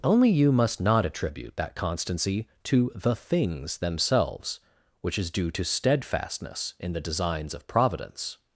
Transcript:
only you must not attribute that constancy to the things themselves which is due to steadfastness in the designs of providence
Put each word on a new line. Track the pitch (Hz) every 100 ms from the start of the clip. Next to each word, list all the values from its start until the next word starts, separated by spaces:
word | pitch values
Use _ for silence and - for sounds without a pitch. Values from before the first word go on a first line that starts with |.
only | 139 226 247
you | 160 143
must | 127 117 -
not | 95 113
attribute | 90 - 76 73 58 -
that | 80
constancy | - 85 87 - 87 98 101 - _
to | - 127 123
the | - 120
things | 113 - 175 104 76 76 -
themselves | 87 82 - 127 80 - - - _ _ _ _
which | 92 107
is | 87
due | - 82
to | -
steadfastness | 90 - 127 143 - - - - - - - -
in | 90
the | 82
designs | 80 80 87 80 76
of | 67 -
providence | 113 127 80 50 - - - _